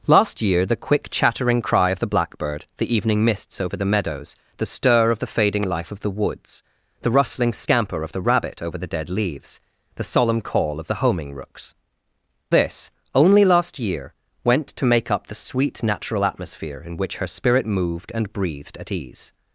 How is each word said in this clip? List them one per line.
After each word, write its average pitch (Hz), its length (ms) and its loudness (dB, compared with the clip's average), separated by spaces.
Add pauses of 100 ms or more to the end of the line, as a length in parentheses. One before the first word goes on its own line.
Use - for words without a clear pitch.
Last 180 340 4
year 92 240 4
the 107 160 -2
quick - 300 0
chattering 120 500 2
cry 92 300 2
of 95 80 -2
the 113 80 -2
blackbird, 80 580 -2 (120)
the 117 180 0
evening 107 280 2
mists - 380 -2
over 90 160 -2
the 98 80 -2
meadows, 92 500 -2 (220)
the 113 80 0
stir 117 460 4
of 113 80 0
the 120 80 -4
fading 104 340 0
life 87 300 -2
of 101 80 -8
the 104 100 -2
woods, 98 540 -4 (380)
the 120 100 0
rustling 123 420 2
scamper 107 480 0
of 78 100 -6
the 95 100 -4
rabbit 117 420 -2
over 82 160 -4
the 87 80 -6
dead 80 240 -4
leaves, 90 480 -4 (360)
the - 80 -6
solemn 113 380 2
call 78 380 -2
of 78 80 -10
the - 80 -2
homing 82 400 -2
rooks - 400 -12 (720)
this, - 420 0 (220)
only 196 300 6
last 175 360 2
year, 87 340 -4 (320)
went 135 220 4
to - 180 -4
make 120 260 2
up - 160 -2
the 107 80 -10
sweet - 480 -2
natural 107 400 -2
atmosphere 73 580 -4
in 85 140 -8
which 92 220 -4
her 95 100 -2
spirit 123 380 0
moved 90 500 -2
and 110 160 -2
breathed 78 460 -4
at 87 120 -10
ease. 73 440 -6 (220)